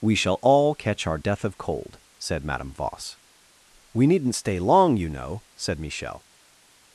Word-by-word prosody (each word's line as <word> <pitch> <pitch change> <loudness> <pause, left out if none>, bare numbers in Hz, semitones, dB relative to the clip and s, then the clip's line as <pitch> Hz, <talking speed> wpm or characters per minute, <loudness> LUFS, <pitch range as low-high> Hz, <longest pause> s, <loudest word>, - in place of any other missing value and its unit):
'We 110 0 +3
shall 95 -1 +2
all 145 +4 +6
catch 105 -7 -3
our 80 -2 -2
death 100 +8 -3
of 95 -4 -4
cold,' - - -8 0.2
said 70 - -5
Madame 65 -2 -6
Voss. - - -8 0.7
'We 125 +4 +4
needn't 155 -9 +3
stay 95 -5 -3
long, 175 - +6
you 85 -6 -2
know,' 65 -4 -10
said - - -4
Michel. 75 -2 -9
100 Hz, 165 wpm, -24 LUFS, 80-130 Hz, 0.7 s, all